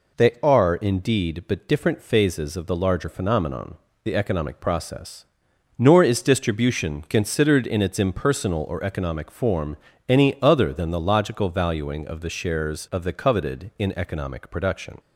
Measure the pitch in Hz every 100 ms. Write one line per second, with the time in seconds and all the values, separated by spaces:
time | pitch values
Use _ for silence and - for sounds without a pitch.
0 | _ - 120 - 151 131 90 85 104 95
1 | 92 110 85 80 - 95 - 147 175 147
2 | - 113 98 82 73 87 82 87 95 90
3 | 82 - 95 113 78 64 50 - _ _
4 | 110 95 101 92 71 - 101 82 - -
5 | 90 - _ _ _ _ _ - 123 175
6 | 151 123 - 131 - 101 123 - 82 73
7 | - 113 104 - 147 143 113 110 95 -
8 | 95 - 143 139 107 80 - 87 98 -
9 | 87 78 76 - 123 87 73 73 _ _
10 | - 131 139 - 131 160 82 76 82 85
11 | 82 107 101 113 98 92 87 80 71 73
12 | 76 80 85 - 90 80 78 73 - 95
13 | 87 - 139 107 76 65 98 - 98 -
14 | 90 82 69 62 - 85 92 - - -
15 | _